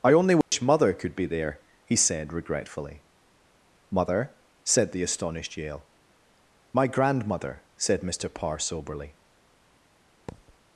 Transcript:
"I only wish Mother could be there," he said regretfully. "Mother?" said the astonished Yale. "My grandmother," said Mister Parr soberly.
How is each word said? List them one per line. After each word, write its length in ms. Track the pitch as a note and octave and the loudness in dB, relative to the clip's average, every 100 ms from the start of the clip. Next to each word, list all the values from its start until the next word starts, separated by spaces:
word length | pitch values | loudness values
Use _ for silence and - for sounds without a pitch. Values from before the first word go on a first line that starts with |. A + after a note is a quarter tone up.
"I 100 | B2 | 8
only 200 | D#3 F#3 | 6 6
wish 300 | E3+ - - | 4 4 0
Mother 300 | B2 D3+ A#2+ | 2 4 4
could 220 | F2 F2+ | 2 -6
be 120 | - E2+ | -4 -2
there," 340 | E2 D#2 D2 _ _ | -2 -2 -6 _ _
he 100 | _ | _
said 380 | A#2 - E2 D2+ | 2 2 0 -4
regretfully. 680 | E2+ - D2 - - C#2+ D2+ _ _ _ _ _ _ _ _ _ | -8 -4 -6 -6 -10 -10 -14 _ _ _ _ _ _ _ _ _
"Mother?" 420 | F#2+ F2 F#2 C3+ - _ _ | -2 0 0 -2 -10 _ _
said 300 | - - G2 | 0 2 2
the 100 | F2+ | -2
astonished 540 | F2 - F2 E2 E2 - | -4 -4 -4 -6 -10 -10
Yale. 300 | D2+ D2 _ _ _ _ _ _ _ _ _ | -10 -10 _ _ _ _ _ _ _ _ _
"My 160 | B2+ C3+ | 0 2
grandmother," 800 | C3+ C3+ C3+ G#2 F2 C2+ C#2 _ | 2 2 2 -2 -4 -4 -10 _
said 260 | _ - F#2+ | _ 0 0
Mister 280 | F2+ - F#2+ | -2 -6 -8
Parr 300 | - E2 D#2 | -4 -4 -4
soberly. 580 | - E2 C#2+ D2+ C#2+ _ _ _ _ _ _ _ _ _ _ _ - - - _ _ | -6 -6 -8 -10 -12 _ _ _ _ _ _ _ _ _ _ _ -18 -18 -20 _ _